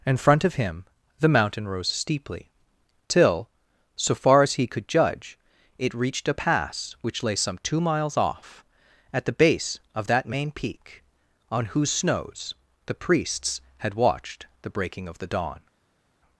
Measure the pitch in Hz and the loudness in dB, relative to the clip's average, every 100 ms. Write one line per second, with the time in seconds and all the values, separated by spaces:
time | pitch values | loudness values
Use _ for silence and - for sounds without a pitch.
0 | - 131 - 151 185 - 101 82 - _ | 0 2 4 4 2 0 -4 -4 -16 _
1 | _ _ 160 131 104 - 104 92 87 - | _ _ 4 4 4 -2 -6 -4 -4 -6
2 | - 147 - 92 - _ _ _ _ _ | -4 -6 -6 -12 -12 _ _ _ _ _
3 | _ 175 135 85 107 _ _ _ _ - | _ 4 4 4 -6 _ _ _ _ -8
4 | - 120 - 139 139 - 123 - - 165 | -2 2 6 6 6 0 -2 -4 0 2
5 | 117 - - - _ _ _ - 127 120 | 2 -2 -14 -20 _ _ _ -6 -6 -2
6 | 127 - - 139 - 139 71 - - - | -4 -2 -4 -2 0 0 -2 -8 -12 -8
7 | 117 - 117 101 - 92 - 156 170 151 | -6 -4 -2 -2 -4 -6 -4 -2 0 -2
8 | 151 131 95 - - - _ _ _ _ | -2 0 0 -2 -18 -20 _ _ _ _
9 | _ 131 - 123 160 101 - - _ 107 | _ -4 -4 4 4 4 -4 -10 _ -8
10 | 107 120 - 131 147 - 110 - - - | 0 0 0 -6 -6 -6 -8 -8 -18 -20
11 | _ _ _ _ _ 120 113 147 147 - | _ _ _ _ _ -4 -2 0 0 0
12 | 180 104 - - - - _ _ - 120 | 0 -2 -4 -12 -14 -14 _ _ -10 -8
13 | - 143 90 - - - _ _ 107 104 | 2 2 2 -6 -6 -8 _ _ -6 2
14 | 120 69 - - - _ 107 101 90 - | 2 2 -8 -16 -20 _ -8 -6 -6 -6
15 | 90 82 92 98 82 69 _ _ _ _ | -12 -10 -6 -4 -4 -8 _ _ _ _
16 | _ _ _ | _ _ _